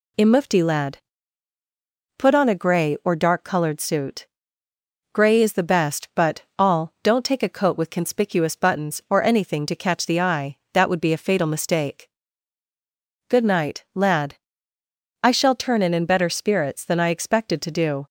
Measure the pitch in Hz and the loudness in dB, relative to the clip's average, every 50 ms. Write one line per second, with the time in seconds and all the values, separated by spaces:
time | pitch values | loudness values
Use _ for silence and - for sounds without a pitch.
0 | _ _ _ - 214 220 233 277 285 _ - 185 165 165 156 151 143 139 - _ | _ _ _ 2 4 4 4 4 2 _ 0 2 2 2 0 -2 -4 -6 -8 _
1 | _ _ _ _ _ _ _ _ _ _ _ _ _ _ _ _ _ _ _ _ | _ _ _ _ _ _ _ _ _ _ _ _ _ _ _ _ _ _ _ _
2 | _ _ _ - - 269 277 294 285 240 202 170 - 180 180 175 160 151 147 - | _ _ _ 2 2 4 4 4 2 2 0 0 0 0 2 2 2 0 -2 -2
3 | _ 185 175 156 175 170 175 165 _ - - 180 170 156 151 - - - 165 151 | _ -2 0 2 2 0 0 0 _ -4 -2 0 0 0 -2 -6 -6 -4 -4 -4
4 | 139 135 - - - _ _ _ _ _ _ _ _ _ _ _ _ _ _ _ | -4 -6 -10 -14 -20 _ _ _ _ _ _ _ _ _ _ _ _ _ _ _
5 | _ _ _ - 208 214 220 226 226 208 - - 175 160 190 175 156 147 - - | _ _ _ 2 4 4 6 4 2 2 0 -4 0 2 2 2 2 0 -4 -6
6 | - _ _ - 170 156 - - _ _ _ - 196 196 175 160 160 165 _ _ | -12 _ _ 0 0 0 0 -4 _ _ _ 0 2 2 2 0 -2 -6 _ _
7 | _ 208 226 262 247 - 269 262 - 190 - - 214 180 160 - 160 - - 175 | _ 0 0 0 0 -2 -2 -2 -2 -6 -4 -2 -2 0 0 0 -4 -4 -4 -6
8 | 170 - - - 208 _ - 180 160 160 - _ - 185 165 147 151 151 - - | -6 -4 -2 -4 -4 _ 0 0 0 0 -2 _ -2 -2 0 -2 -6 -8 -8 -10
9 | _ _ 202 196 - 226 233 220 180 - - 151 147 - 170 _ - 190 170 - | _ _ 0 2 2 2 2 0 0 -2 -4 -6 -4 -6 -6 _ -2 -4 -4 -2
10 | - - 165 170 180 185 170 147 139 139 139 _ _ _ _ 185 185 - 180 165 | -2 -2 -2 0 0 0 -2 -2 -4 -8 -10 _ _ _ _ 0 0 0 0 -2
11 | 180 160 160 156 - - 190 185 175 156 156 156 - - 180 160 147 135 - - | 0 -2 -2 -2 -2 -2 0 0 0 -2 -2 -4 -2 -2 -2 -2 -2 -6 -8 -14
12 | - _ _ _ _ _ _ _ _ _ _ _ _ _ _ _ _ _ _ _ | -20 _ _ _ _ _ _ _ _ _ _ _ _ _ _ _ _ _ _ _
13 | _ _ _ _ _ _ - 247 233 208 190 175 151 143 - - _ _ _ 190 | _ _ _ _ _ _ 0 2 2 2 0 0 -2 -4 -8 -12 _ _ _ 0
14 | 196 196 175 156 147 143 - _ _ _ _ _ _ _ _ _ _ _ _ _ | 2 2 2 0 -2 -4 -10 _ _ _ _ _ _ _ _ _ _ _ _ _
15 | _ _ _ _ - 240 247 - - 269 254 - - - 240 214 190 175 175 170 | _ _ _ _ 0 0 2 4 2 2 0 0 -2 -2 0 2 2 2 0 -2
16 | 170 160 185 190 180 170 - - _ 208 208 185 147 135 - - - - 175 170 | 0 0 0 0 0 -2 -4 -4 _ 0 0 0 -2 -2 -6 -10 -4 -4 -2 0
17 | 170 170 170 - - - 220 226 220 - 175 147 - 170 156 170 165 156 143 139 | 0 0 -2 -4 -2 -2 -2 -2 0 -2 -6 -6 -4 -8 -4 -2 -2 -2 -2 -6
18 | 143 _ | -8 _